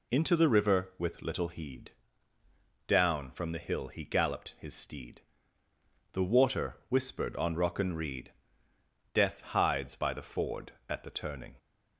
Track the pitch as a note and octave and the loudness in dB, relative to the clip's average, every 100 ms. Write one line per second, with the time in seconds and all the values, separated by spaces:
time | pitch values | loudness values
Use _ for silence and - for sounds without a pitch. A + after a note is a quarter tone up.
0 | _ C3 D#3+ E3 D#3+ G#2+ G2+ F#2 F#2 - | _ 0 2 4 6 6 6 2 2 -4
1 | E2+ - D#2 D#2+ E2+ E2+ D2+ B1+ - _ | -4 -2 -6 -2 -4 -4 -8 -10 -16 _
2 | _ _ _ _ _ _ _ _ - G2 | _ _ _ _ _ _ _ _ 2 4
3 | F2+ D#2 C2+ - E2 E2 - E2 C2+ E2 | 4 0 -6 -6 -4 -4 -4 -4 -4 -10
4 | D2+ F#2 D#2+ C#2 - - D#2 - - D2 | -2 0 2 -2 -10 -12 -8 -6 -6 -10
5 | B1 - _ _ _ _ _ _ _ _ | -12 -16 _ _ _ _ _ _ _ _
6 | _ F#2+ F#2 A#2+ C3+ F#2+ C2+ - _ C3 | _ -2 2 4 4 2 -4 -6 _ 0
7 | B2+ - B1+ - E2+ E2 F2 - F#2 E2 | 0 -4 -4 -2 -2 2 0 0 -2 -2
8 | D#2 C2 A#1+ _ _ _ _ _ _ _ | -4 -6 -12 _ _ _ _ _ _ _
9 | _ - G2 - - G#2 E2+ C#2+ C2+ - | _ 2 2 0 -2 2 2 2 -4 -2
10 | C#2+ C2 - - D2+ G#1 - - - C#2+ | -2 -2 -4 -4 -2 -4 -10 -20 -8 -8
11 | - - D#2 C#2 A1 A#1+ _ _ _ | -6 -6 -6 -8 -12 -18 _ _ _